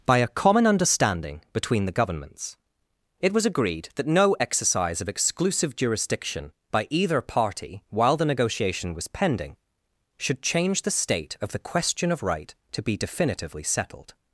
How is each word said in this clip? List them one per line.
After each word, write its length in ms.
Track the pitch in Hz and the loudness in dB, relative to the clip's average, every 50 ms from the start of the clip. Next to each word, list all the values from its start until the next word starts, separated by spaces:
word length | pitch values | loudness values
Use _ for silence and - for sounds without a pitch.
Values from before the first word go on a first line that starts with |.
| _ | _
By 100 | - 127 | 4 4
a 100 | 123 120 | 4 4
common 380 | - _ - - 196 202 233 233 | 0 _ 4 4 6 6 6 6
understanding 760 | 220 208 185 175 - - - 139 107 92 85 78 73 73 78 _ _ _ | 4 4 4 2 2 2 4 2 2 2 -2 -4 -8 -10 -12 _ _ _
between 320 | 110 - - 123 104 98 | -4 0 0 0 2 0
the 60 | 95 | 0
Governments 640 | 87 - 117 92 85 76 69 - - - - - - _ _ _ _ _ _ _ _ _ _ _ _ _ | 0 0 0 0 -2 -8 -8 -12 -14 -12 -12 -12 -14 _ _ _ _ _ _ _ _ _ _ _ _ _
it 140 | - 196 202 | -2 0 0
was 120 | 226 202 | 2 0
agreed 440 | 226 175 147 117 92 82 80 - - _ | 2 2 2 0 0 0 -4 -8 -10 _
that 100 | - 127 | -4 -2
no 260 | 151 160 180 202 196 196 - | 2 4 4 4 4 4 2
exercise 640 | 123 - - - 107 - - 98 90 85 87 - | 0 0 0 0 0 0 2 2 0 0 -2 -4
of 80 | 95 95 | -4 -6
exclusive 680 | 92 - - - - - 170 196 175 - - 151 - | -4 -2 -2 -2 0 0 -2 0 0 0 -2 -4 -2
jurisdiction 800 | - 131 120 110 104 - - - - - - - 80 71 73 _ _ _ _ | -2 0 0 0 0 0 -2 -4 -4 -4 -8 -6 -6 -10 -10 _ _ _ _
by 160 | - 107 110 - | -2 -2 0 0
either 300 | 147 170 196 170 165 131 | 0 0 0 2 0 -2
party 640 | - - - 127 113 101 - - - - 90 101 _ _ | -2 0 0 0 0 0 -2 -8 -12 -12 -14 -16 _ _
while 260 | - 107 117 127 156 | 0 2 4 4 4
the 80 | 156 165 | 2 2
negotiation 680 | 151 143 123 123 113 - - 110 95 90 - - 90 82 | 0 2 2 0 0 0 0 -2 -2 -2 -2 -4 -6 -6
was 160 | 82 - - | -6 -8 -10
pending 480 | - - 202 175 127 95 76 73 - _ _ _ _ _ _ _ _ _ _ _ _ | -2 0 0 0 0 -2 -4 -10 -12 _ _ _ _ _ _ _ _ _ _ _ _
should 260 | _ - - 135 - | _ -4 -4 -4 -2
change 420 | - - - 170 175 185 196 - - | -2 0 0 2 2 2 0 0 -2
the 140 | 208 - | -2 -2
state 380 | - - - 113 85 76 - - - | -2 0 0 -2 -2 -2 -8 -8 -8
of 80 | - 107 | -6 -6
the 100 | - - | -6 -8
question 540 | _ - - 175 - - - - 175 175 170 | _ -2 -2 -2 0 0 -2 0 0 0 0
of 100 | 143 - | 0 0
right 320 | 92 82 78 78 - - _ _ _ | -2 -2 -2 -4 -14 -20 _ _ _
to 100 | - - | -8 -4
be 140 | 110 - 104 | -2 -2 0
definitively 680 | 92 113 - - - 180 135 92 - 85 78 - 76 78 | 0 -2 -6 0 0 0 0 0 -2 -6 -8 -8 -6 -4
settled. 500 | - - - 92 - - 64 73 - - _ _ _ | -2 -2 -2 -2 -6 -10 -20 -20 -20 -20 _ _ _